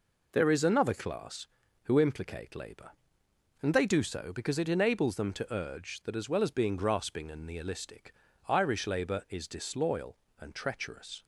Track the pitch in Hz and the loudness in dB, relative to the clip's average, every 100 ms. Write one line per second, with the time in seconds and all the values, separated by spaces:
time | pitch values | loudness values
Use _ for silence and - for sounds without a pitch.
0 | _ _ _ - 151 151 160 240 143 104 | _ _ _ 2 4 6 6 6 4 2
1 | 92 62 55 - - _ _ _ - 135 | -4 -6 -10 -14 -14 _ _ _ 4 6
2 | 151 - - - 57 - 58 - - - | 4 0 -8 -8 -10 -12 -12 -14 -18 -20
3 | _ _ _ _ _ _ 139 254 254 165 | _ _ _ _ _ _ 2 4 4 2
4 | 113 - 65 90 120 143 165 175 214 233 | 2 -6 -8 -6 -2 -2 0 2 2 4
5 | 135 101 101 95 113 107 76 67 92 - | 2 2 -2 -2 -4 -4 -4 -8 -10 -10
6 | - 113 110 180 196 131 107 95 104 107 | -6 -6 -2 0 0 2 2 2 2 2
7 | - 82 78 78 80 82 87 92 - 82 | -2 -8 -8 -8 -8 -6 -6 -6 -10 -14
8 | - _ _ _ - 151 180 107 - 92 | -20 _ _ _ 0 2 2 0 0 -2
9 | 90 98 - 92 80 82 - 127 160 104 | 0 -4 -4 -8 -8 -8 -8 -2 0 -2
10 | 65 - _ _ 73 - 135 - - - | -6 -14 _ _ -14 -6 -6 -6 -10 -10
11 | - - | -14 -16